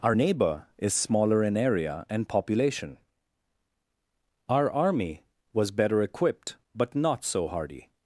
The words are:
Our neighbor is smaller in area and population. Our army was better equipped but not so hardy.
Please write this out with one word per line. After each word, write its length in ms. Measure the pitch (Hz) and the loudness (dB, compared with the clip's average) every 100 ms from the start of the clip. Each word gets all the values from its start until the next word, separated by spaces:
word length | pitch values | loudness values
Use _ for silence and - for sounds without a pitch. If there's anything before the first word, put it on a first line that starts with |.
Our 120 | 117 | 2
neighbor 540 | 110 160 131 90 76 - - | 2 2 2 0 0 -10 -4
is 160 | 101 | -2
smaller 500 | - - 110 107 107 | -2 0 2 4 2
in 140 | 107 104 | 2 0
area 480 | 127 95 78 76 - | 0 0 -2 -6 -6
and 180 | 110 110 | -6 -2
population. 720 | 101 - 107 139 135 78 64 _ _ _ _ _ _ _ _ _ _ _ _ _ _ - | -2 0 0 0 -2 -12 -14 _ _ _ _ _ _ _ _ _ _ _ _ _ _ 0
Our 240 | 131 147 | 0 2
army 540 | 143 180 160 87 78 _ _ _ | 0 0 0 -4 -8 _ _ _
was 160 | 110 101 | -2 0
better 320 | 104 107 107 | 2 2 2
equipped 540 | 104 - 170 - - - _ | 0 0 0 0 -12 -16 _
but 200 | 113 123 | -2 -2
not 300 | 143 160 135 | 2 0 0
so 240 | - 98 82 | -2 -2 -2
hardy. 400 | 87 76 67 - _ | -4 -6 -10 -18 _